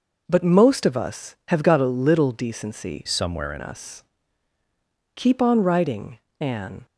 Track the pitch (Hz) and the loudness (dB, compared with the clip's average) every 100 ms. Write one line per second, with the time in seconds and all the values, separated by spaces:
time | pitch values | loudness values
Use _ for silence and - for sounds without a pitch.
0 | _ _ - 175 175 180 247 269 185 127 | _ _ -2 0 4 6 6 4 -2 -2
1 | 90 - - _ - 170 160 156 131 127 | -8 -10 -18 _ -2 2 4 4 2 2
2 | 135 165 139 113 120 - 107 - 95 73 | 2 4 2 -2 -8 -6 -10 -10 -10 -10
3 | - - 87 85 73 73 - - - - | -8 -4 -4 -4 -6 -8 -12 -14 -18 -20
4 | _ _ _ _ _ _ _ _ _ _ | _ _ _ _ _ _ _ _ _ _
5 | _ - 247 254 240 233 180 175 160 110 | _ -2 0 2 2 4 2 2 0 -4
6 | - 120 _ _ 143 117 95 98 - | -10 -18 _ _ -6 -6 -8 -12 -18